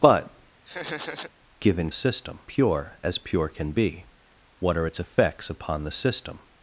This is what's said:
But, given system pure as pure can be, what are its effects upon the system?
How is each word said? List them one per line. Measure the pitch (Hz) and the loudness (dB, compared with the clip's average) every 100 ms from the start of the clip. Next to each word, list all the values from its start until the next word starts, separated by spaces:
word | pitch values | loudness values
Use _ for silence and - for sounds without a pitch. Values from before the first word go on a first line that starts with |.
But, | - 95 - - - _ - 180 151 151 - 147 - _ _ _ | 8 6 2 -20 -20 _ -16 -10 -8 -8 -8 -10 -14 _ _ _
given | 104 87 80 | 2 2 -2
system | - 131 - - - - | 0 0 -2 -6 -16 -6
pure | - 123 76 73 - | 2 2 2 -4 -6
as | 85 - | -4 -4
pure | - 90 78 | -2 0 0
can | - 76 | -4 -4
be, | 76 101 85 - _ _ _ _ _ | 0 0 -2 -18 _ _ _ _ _
what | 90 82 | 0 0
are | |
its | 82 - | -2 -4
effects | 87 - 92 - - | -2 2 2 0 -10
upon | 85 - 78 | -8 -6 -6
the | 76 | -4
system? | - 127 - - - - _ | -2 -2 -2 -8 -16 -20 _